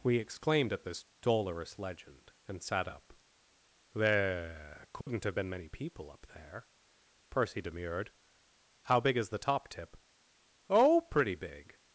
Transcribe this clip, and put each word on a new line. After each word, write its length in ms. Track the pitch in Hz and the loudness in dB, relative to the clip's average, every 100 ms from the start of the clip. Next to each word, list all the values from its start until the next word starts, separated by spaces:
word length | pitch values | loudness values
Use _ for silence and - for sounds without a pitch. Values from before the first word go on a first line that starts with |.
We 140 | 127 120 | 2 0
exclaimed 560 | 107 - - 156 123 | -2 -4 0 2 2
at 100 | 98 | -2
this 220 | 90 85 - _ | -6 -10 -12 _
dolorous 560 | 123 113 95 85 80 - | 2 2 2 -4 -8 -8
legend 540 | 95 85 - 67 - _ - | -8 -8 -16 -20 -20 _ -12
and 160 | 95 | -10
sat 240 | - 98 90 | -2 -2 -2
up. 260 | - _ - _ _ _ _ _ _ _ | -8 _ -20 _ _ _ _ _ _ _
"There 920 | 107 107 104 98 90 82 82 76 76 - | 0 4 4 2 -2 -6 -12 -16 -18 -16
couldn't 320 | - - 113 | -12 -6 -2
have 100 | 104 | -2
been 160 | 95 95 | -2 -2
many 180 | 90 80 | -6 -8
people 420 | - 160 - 73 | -10 -10 -10 -16
up 160 | 71 - | -16 -20
there," 340 | - - 107 - _ _ _ _ _ _ | -20 -14 -14 -16 _ _ _ _ _ _
Percy 300 | 135 113 107 | 0 0 -2
demurred. 520 | 87 85 87 87 107 _ _ _ _ _ _ _ | -6 -8 -6 -6 -6 _ _ _ _ _ _ _
"How 160 | - 123 | 2 4
big 160 | 131 120 | 4 2
is 140 | 107 | -2
the 80 | 107 | -2
top, 320 | - 139 - | 0 0 -2
Tip?" 260 | - 85 - _ _ _ _ _ _ - | -14 -14 -18 _ _ _ _ _ _ 4
"Oh, 320 | 202 277 330 | 6 8 6
pretty 340 | 330 151 113 | 4 2 2
big. 440 | 85 87 73 76 - _ | -2 -8 -12 -20 -20 _